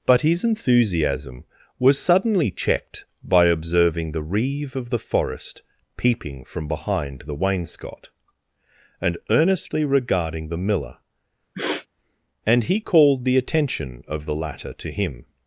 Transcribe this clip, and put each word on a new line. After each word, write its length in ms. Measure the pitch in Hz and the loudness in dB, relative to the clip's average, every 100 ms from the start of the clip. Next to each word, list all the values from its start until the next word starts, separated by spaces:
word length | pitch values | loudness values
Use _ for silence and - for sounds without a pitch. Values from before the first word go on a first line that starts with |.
But 160 | - 123 | 4 4
his 220 | 151 170 | 4 0
enthusiasm 1000 | 233 220 - 123 110 85 73 67 69 62 - _ _ _ | 0 0 4 4 4 2 0 -2 -6 -12 -18 _ _ _
was 200 | 127 143 | 2 4
suddenly 520 | - 185 226 202 120 | 2 2 2 0 -2
checked 540 | - - 82 _ - - _ | -2 -2 -2 _ -18 -18 _
by 220 | - 92 | 2 4
observing 680 | 87 85 82 87 85 82 80 | 4 2 0 2 2 2 -4
the 120 | 78 | -4
reeve 520 | 78 101 131 143 143 | -2 -2 -2 -4 -6
of 140 | 135 120 | -8 -4
the 100 | 120 | -6
forest 640 | - 98 71 64 - - _ _ _ - | 0 -2 0 -6 -10 -14 _ _ _ -2
peeping 460 | 123 117 73 67 | 0 0 -6 -10
from 240 | - 85 76 | -8 -6 -4
behind 560 | 76 - 92 73 67 78 | -4 -2 -2 -2 -8 -8
the 80 | |
wainscot, 760 | 73 95 95 85 - - - - _ _ _ _ _ _ _ _ _ | -2 -2 -2 -4 -8 -12 -12 -20 _ _ _ _ _ _ _ _ _
and 180 | 92 87 - | -4 -4 0
earnestly 560 | 117 170 185 - 156 | 2 4 0 -2 -2
regarding 640 | 147 135 120 92 82 80 78 | 2 0 2 0 0 -4 -6
the 80 | 82 | -4
miller, 400 | 98 95 62 - _ _ _ _ _ - - - - _ _ _ _ _ - | -2 -2 -4 -14 _ _ _ _ _ -6 -4 -4 -8 _ _ _ _ _ 0
and 180 | 120 | 0
he 160 | 107 208 | 2 -2
called 460 | - 170 147 135 | 2 4 6 4
the 120 | 123 127 | 2 0
attention 680 | 127 160 143 - 65 60 - | 2 -2 0 -4 -8 -10 -8
of 180 | 78 | -6
the 100 | 76 | -4
latter 380 | 76 78 69 67 | -4 -4 -6 -10
to 180 | - 82 | -8 -8
him. 340 | 73 92 60 - _ | -4 -4 -4 -16 _